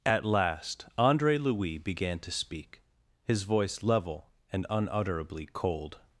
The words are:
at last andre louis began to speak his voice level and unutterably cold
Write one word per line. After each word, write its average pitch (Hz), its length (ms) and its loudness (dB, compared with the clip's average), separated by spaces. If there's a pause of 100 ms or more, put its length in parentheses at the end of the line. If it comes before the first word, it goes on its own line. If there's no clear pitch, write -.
at 110 200 4
last 92 600 0 (100)
andre 147 400 4
louis 104 400 0
began 87 440 -2
to 90 100 -12
speak - 500 -8 (420)
his 107 200 0
voice 101 400 0
level 90 480 0 (200)
and 95 160 -2
unutterably 95 800 -2
cold 78 560 -4 (200)